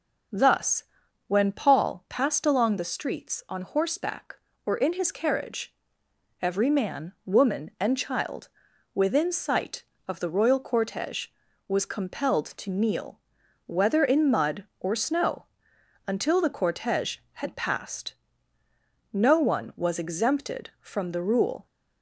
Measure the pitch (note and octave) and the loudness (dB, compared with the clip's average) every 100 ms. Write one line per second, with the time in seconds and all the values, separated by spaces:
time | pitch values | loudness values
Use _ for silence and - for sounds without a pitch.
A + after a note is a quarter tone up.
0 | _ _ _ G3 C4+ - - - _ _ | _ _ _ 2 4 4 0 -4 _ _
1 | _ _ _ G3+ G3+ - - B3+ F#2+ F3+ | _ _ _ 2 2 2 4 6 4 -4
2 | _ - C#4 - D4+ C4+ A3+ G3 E3+ - | _ -4 -2 0 2 2 2 0 -4 -4
3 | - D#3+ - - - F#3 F#3 D4 D#4+ - | -4 -6 -6 -8 -6 -10 -4 -2 -2 -2
4 | C3 - _ - _ _ - G3+ D4+ F4+ | -4 -6 _ -20 _ _ -4 0 0 2
5 | F4+ - D#4+ G3 - - - _ _ _ | -2 0 -2 -2 -4 -10 -12 _ _ _
6 | _ _ _ _ F3+ F#3 B3+ D4 G3+ C#3 | _ _ _ _ -4 0 2 2 0 -6
7 | E3 _ - G3 C4+ C3+ D#3 _ G#3+ C4 | -10 _ 2 4 4 2 -8 _ 0 0
8 | - A#3+ - - - _ _ _ _ - | -2 -4 -4 -8 -12 _ _ _ _ 0
9 | F#3+ C4 F4 F4 - B3 - - _ _ | 2 4 2 0 0 -2 -2 -12 _ _
10 | - - E3+ F3 A3+ C4 C4 - - - | -10 -4 -2 2 4 2 0 -2 0 -4
11 | - - - _ _ _ _ G3 - - | -6 -8 -10 _ _ _ _ -2 -2 -6
12 | F#3 - C4+ F3 - - - F#3 A3 D#3 | -6 -2 0 0 -2 -10 -4 0 0 0
13 | - - _ _ _ _ - E3+ G#3 D#4 | -6 -16 _ _ _ _ -4 0 2 2
14 | D4+ C#4+ D4+ G3+ D3+ D3+ - _ F#3 A3+ | 4 4 4 4 2 -2 -12 _ -4 -2
15 | - E4 E3+ - _ _ _ _ _ _ | -2 0 0 -2 _ _ _ _ _ _
16 | - G3 C#4+ F4+ E4 - F3 E3+ A#3+ D#3 | -6 -2 2 2 2 2 -2 0 -2 -2
17 | G2+ - _ - C#4+ - - C3 - - | -2 -8 _ -10 -10 -6 -4 -4 -6 -10
18 | - _ _ _ _ _ _ _ _ _ | -12 _ _ _ _ _ _ _ _ _
19 | _ G3 A#3 D#4+ C4 C3+ A2 - F3 E3+ | _ 0 4 4 4 0 -4 -4 -2 -2
20 | E3 E3 A#3 C#4+ - - - _ - - | -6 0 0 0 -4 -10 -10 _ -8 -6
21 | F3+ F3 F3+ A#3+ G3 - _ _ _ _ | -4 -4 0 2 2 -2 _ _ _ _